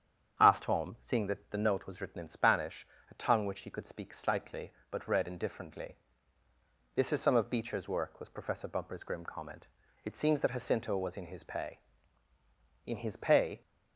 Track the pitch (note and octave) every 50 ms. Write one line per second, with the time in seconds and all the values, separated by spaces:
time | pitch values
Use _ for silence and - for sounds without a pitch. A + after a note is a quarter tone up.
0 | _ _ _ _ _ _ _ - G#2+ G#2 F#2+ - - - G#2 E2 D#2 E2 G#2+ -
1 | - - B2 A#2 G#2 F#2+ G2+ - - _ - G#2 G#2+ G#2+ G2+ F#2+ - - F#2 -
2 | G2+ F2 - F#2+ E2 D#2 - - - A2+ G#2+ F2+ D#2 E2 - - - _ - -
3 | - _ - - - - A#2+ A2 G#2 G2+ F#2+ - - - - A2 G2+ - - -
4 | G2 - - - - - G#2+ G2+ - - - D#2+ E2 E2+ _ _ _ _ - G2+
5 | - - G#2+ G2 F#2 F2 F2+ F2 A2 G2+ - - F2+ D#2+ - E2+ D#2 - - _
6 | _ _ _ _ _ _ _ _ _ _ _ _ _ _ _ _ _ _ _ -
7 | B2+ - D#3 C3+ - D3 B2+ A#2+ G#2 - B2 A#2 G#2+ - - G2 F2+ - F#2+ F2
8 | D#2+ - - - - - _ G#2+ - - G2 - - F2+ - F#2 F2 - F#2+ F2
9 | - - F#2 E2+ E2+ - - D#2+ D#2 D2+ D#2 E2+ - - _ _ _ _ _ _
10 | _ A2 - - - D3+ D#3 C#3+ - B2+ A#2+ B2 - - B2+ A2+ - - G2+ F#2+
11 | F#2 F2+ - G2+ F2+ E2 F#2 F2 - - - E2+ D#2 D2+ - _ _ _ _ _
12 | _ _ _ _ _ _ _ _ _ _ _ _ _ _ _ _ _ - A#2 G#2
13 | - A2+ G#2 - - - D3+ C3+ A#2+ E2 G2 - _ _ _ _ _ _ _